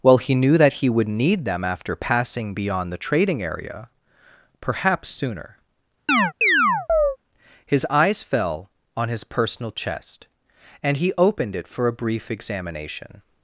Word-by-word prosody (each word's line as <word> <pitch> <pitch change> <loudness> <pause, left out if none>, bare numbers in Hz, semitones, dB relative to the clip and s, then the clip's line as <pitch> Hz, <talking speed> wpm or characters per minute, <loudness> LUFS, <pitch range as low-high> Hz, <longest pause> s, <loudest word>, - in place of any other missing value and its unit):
Well 130 0 +9
he 130 +2 0
knew 135 +5 +5
that 145 -4 +7
he 135 -2 0
would 115 -2 +1
need 145 - +1
them 90 -3 -3
after 90 -1 -4
passing 120 -3 -1
beyond 95 -3 -4
the 90 - -7
trading 150 - 0
area - - -8 0.7
perhaps - - -1
sooner. - - -4 2.1
His 140 -2 +1
eyes 160 +9 +4
fell 100 - -3 0.3
on 115 0 -2
his 115 -3 -3
personal 115 -1 -3
chest, - - -7 0.6
and 140 0 +1
he 180 +5 0
opened 175 - +2
it - - -7
for 125 -1 -2
a 120 - 0
brief 115 -1 -5
examination. 90 -8 -6
120 Hz, 140 wpm, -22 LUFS, 100-140 Hz, 2.1 s, Well